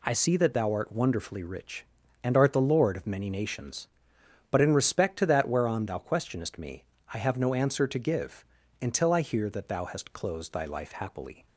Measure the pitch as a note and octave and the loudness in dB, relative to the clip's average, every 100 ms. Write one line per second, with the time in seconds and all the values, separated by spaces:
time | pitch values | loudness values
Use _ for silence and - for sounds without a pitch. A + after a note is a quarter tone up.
0 | - A#2+ - F3 E3 B2 A2 G#2+ - G#2+ | -2 0 2 4 4 2 0 0 -2 2
1 | B2+ A2+ - G2 F2 F#2 - - - _ | 2 2 -4 -10 -8 -8 -10 -16 -16 _
2 | _ _ B2 B2+ C#3 C3+ C3+ D#3 A2+ F#2 | _ _ 2 4 6 4 4 4 4 0
3 | G#2+ G2 G2+ G2 G#2 - C#2+ - - _ | -4 -4 -4 -4 -4 -6 -10 -14 -16 _
4 | _ _ _ _ _ D#3 D3 D3 - - | _ _ _ _ _ 4 6 4 4 2
5 | F#3+ - F3+ C#3+ - B2 A#2 A2+ G#2+ F2+ | 2 2 2 4 4 2 2 0 -2 -6
6 | - E3 - F2+ E2 - D2+ C2 _ _ | -4 -4 -4 -10 -10 -10 -10 -12 _ _
7 | _ A2+ C3 B2+ B2+ B2+ C3+ - C3+ C3 | _ -4 -2 0 0 2 0 0 -2 0
8 | A#2+ D#3+ C#2+ - _ _ _ _ B2 - | -2 -2 -4 -12 _ _ _ _ -4 0
9 | E3 E3+ D3+ A2+ G#2 G2 - F#2 F2+ G2 | 2 2 0 -2 -2 -6 -6 -6 -6 -8
10 | - - G2 D#2+ D#2+ E2+ D#2 D2 D2+ - | -12 -8 -6 -6 -6 -6 -6 -6 -8 -8
11 | G2 - C2 - _ | -10 -8 -14 -14 _